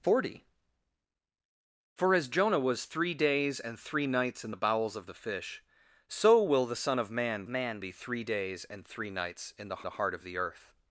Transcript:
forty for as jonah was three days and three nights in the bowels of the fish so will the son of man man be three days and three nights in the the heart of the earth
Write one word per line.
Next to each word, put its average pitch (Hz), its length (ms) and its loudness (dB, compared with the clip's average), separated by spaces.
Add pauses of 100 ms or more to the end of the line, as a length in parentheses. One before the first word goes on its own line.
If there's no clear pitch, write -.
forty 190 440 2 (1500)
for 185 220 4
as 160 120 2
jonah 180 320 2
was 127 260 2
three 170 280 -2
days 143 460 2
and 117 200 -10
three 147 280 -2
nights 127 360 0
in 110 80 -8
the 104 80 -6
bowels 110 380 0
of 98 120 -8
the 90 80 -14
fish - 500 -8 (420)
so 226 340 6
will 139 260 4
the 117 100 -6
son 131 240 0
of 101 100 -4
man 113 380 -2
man 120 320 -4
be 95 140 -8
three 120 320 -6
days 98 400 -4
and 98 220 -14
three 107 240 -8
nights 90 480 -6
in 104 100 -12
the 95 160 -8
the 92 160 -8
heart 98 160 0
of 87 80 -12
the 90 140 -8
earth 90 400 -6 (140)